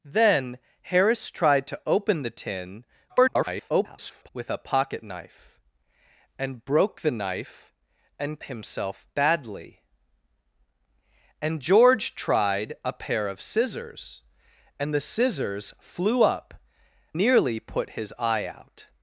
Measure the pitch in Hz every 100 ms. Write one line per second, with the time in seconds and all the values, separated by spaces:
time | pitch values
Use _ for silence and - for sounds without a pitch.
0 | 143 175 226 156 127 123 _ _ - 180
1 | 202 233 - - 160 143 - 135 - 190
2 | 202 170 123 - 117 95 92 101 - _
3 | _ - 254 - - 180 _ 165 208 -
4 | - - - 127 117 104 - 135 139 -
5 | 107 90 - - - _ _ _ _ _
6 | _ _ _ - 135 127 - 151 196 -
7 | 156 117 98 92 120 - _ _ _ _
8 | _ - 147 151 - 120 - - 98 -
9 | _ - 147 165 120 95 85 _ _ _
10 | _ _ _ _ _ _ _ _ _ _
11 | _ _ _ _ 156 160 131 202 247 247
12 | - - - 120 101 98 113 - 127 -
13 | - 117 104 98 - 214 247 135 80 -
14 | - - _ _ _ _ _ - 147 147
15 | - - 254 160 110 101 - - - -
16 | 196 247 196 92 _ - _ _ _ _
17 | _ 160 226 254 143 113 - 131 110 -
18 | 107 - 120 110 92 - - - - _